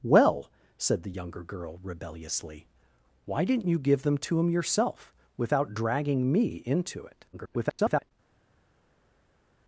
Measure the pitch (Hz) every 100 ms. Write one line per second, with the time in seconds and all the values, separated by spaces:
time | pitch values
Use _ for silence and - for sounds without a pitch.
0 | 117 170 285 71 - _ _ _ - 98
1 | 95 90 87 85 85 95 85 87 92 85
2 | 82 80 80 - 80 76 - _ _ _
3 | _ _ - 101 190 254 180 170 139 139
4 | 147 143 - 165 175 170 165 - 240 -
5 | - _ _ - 117 143 131 107 113 131
6 | 143 135 127 170 240 82 - 156 175 -
7 | - - - 98 - 120 - - 214 151
8 | - _ _ _ _ _ _ _ _ _
9 | _ _ _ _ _ _